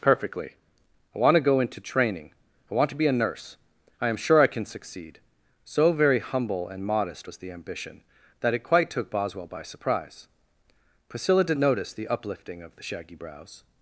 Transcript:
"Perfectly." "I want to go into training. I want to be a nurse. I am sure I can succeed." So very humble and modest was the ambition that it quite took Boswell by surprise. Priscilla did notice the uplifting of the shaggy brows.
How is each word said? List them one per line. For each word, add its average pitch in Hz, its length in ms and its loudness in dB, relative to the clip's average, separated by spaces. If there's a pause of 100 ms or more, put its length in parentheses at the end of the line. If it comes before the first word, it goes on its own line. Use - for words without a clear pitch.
"Perfectly." 92 540 2 (600)
"I 104 40 -6
want 135 160 6
to 165 60 6
go 135 180 4
into 123 200 -2
training. 101 540 -4 (380)
I 101 40 -6
want 139 140 0
to 139 60 -10
be 151 100 -2
a 147 60 2
nurse. 113 460 -4 (440)
I 120 80 -2
am 110 80 -4
sure 156 240 4
I 135 60 6
can 110 180 -6
succeed." - 540 -14 (440)
So 165 300 2
very 147 240 4
humble 104 500 -2
and 95 160 -8
modest 101 460 -2
was 87 120 -16
the 92 120 -12
ambition 85 540 -12 (360)
that 117 140 2
it 120 60 -4
quite 175 300 2
took 113 200 -6
Boswell 101 380 -4
by 82 160 -10
surprise. - 640 -6 (800)
Priscilla 185 340 2
did 160 160 0
notice 131 360 2
the 107 140 -8
uplifting 92 560 -6
of 80 120 -18
the - 60 -20
shaggy 85 320 -10
brows. 80 500 -16 (180)